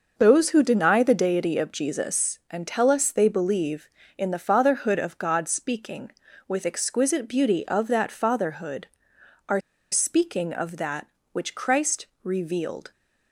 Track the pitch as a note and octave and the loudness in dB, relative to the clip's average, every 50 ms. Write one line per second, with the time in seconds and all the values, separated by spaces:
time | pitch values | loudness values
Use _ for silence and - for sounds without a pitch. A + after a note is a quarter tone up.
0 | _ _ _ _ G#3+ G#3 C4 D#4+ D#4+ - - D#4 B3+ A#3 A#3+ G#3 D#3+ E3 G3 A#3 | _ _ _ _ 6 8 8 6 4 4 2 2 4 4 2 2 4 4 4 4
1 | B3+ B3+ B3 F3 F#3 F3+ F3 F3 F3 F3 D#3 - D#3 D#3+ - - D#3 C#3 - - | 4 4 2 2 2 0 0 0 -2 0 -2 -2 -2 -4 -4 -6 -4 -4 -2 -4
2 | - - - - - - - _ _ _ - F3 E3+ - - - A#3+ C4 C#4+ C#4 | -6 -4 -4 -4 -4 -4 -6 _ _ _ -12 -10 -10 -8 0 2 4 4 4 2
3 | C#4 - - - G#3 G#3+ G#3+ F#3+ F3+ F3+ G#3 F#3+ D#3+ D3 D3+ D3+ - _ _ _ | 0 -2 2 4 2 4 4 2 0 2 0 0 0 -2 -4 -8 -12 _ _ _
4 | - - _ - G3 F#3 F3+ F3 - - G3 A3+ C4 C#4 C4+ B3 - A#3 G3+ F#3+ | -20 -20 _ -6 -4 -4 -4 -4 0 2 2 4 4 4 2 2 0 -2 0 0
5 | - F3 - _ - E3 D#3+ E3 E3 - - - _ - B3 A3 A3 - F#3+ - | -2 -6 -6 _ -2 -2 0 -2 -2 -4 -6 -6 _ -6 -6 -6 -8 -14 -14 -14
6 | - - _ _ _ _ - - _ - F#3+ F#3+ - E3+ E3+ - - - - A#3 | -14 -18 _ _ _ _ -20 -20 _ -6 -6 -4 -4 -4 -4 -4 -6 -4 0 0
7 | C4 C4+ E4+ D4+ A#3 A3 A#3+ C4 C#4+ A#3 F#3+ D#3+ - - - G3+ A3+ A3+ B3 A3+ | 0 2 0 -2 -4 -4 -2 0 2 2 2 0 0 -2 -2 -2 0 0 -2 -2
8 | G#3 - - - - A3 B3 A3+ F#3+ D#3+ D3+ D#3 E3 D3+ C#3 - - _ _ _ | -2 -4 -4 -2 -2 -2 0 0 -2 -6 -6 -8 -10 -10 -10 -10 -12 _ _ _
9 | _ _ _ _ - - _ _ _ - G3+ G3 - _ _ _ _ _ - - | _ _ _ _ -20 -20 _ _ _ -4 -4 -4 -4 _ _ _ _ _ -4 -4
10 | - - - E3 E4+ E3+ - F#3 F3 E3+ - - E3+ E3 F3 E3+ E3 D3 C#3+ D3+ | -4 0 0 0 0 0 -4 -6 -4 -4 -4 -6 -6 -6 -6 -8 -6 -6 -6 -8
11 | - _ _ _ _ _ _ F3+ F3 - - - - - B3+ C#4+ D4+ D4 - - | -10 _ _ _ _ _ _ -6 -6 -6 -10 -6 0 0 2 2 2 -2 -4 -4
12 | - _ _ _ _ F#3 F#3+ F#3+ F3 D#3 F3 F3 D#3+ - - - - - _ _ | -8 _ _ _ _ -4 -4 -4 -2 -2 -4 -4 -4 -4 -8 -10 -14 -18 _ _
13 | _ _ _ _ _ _ | _ _ _ _ _ _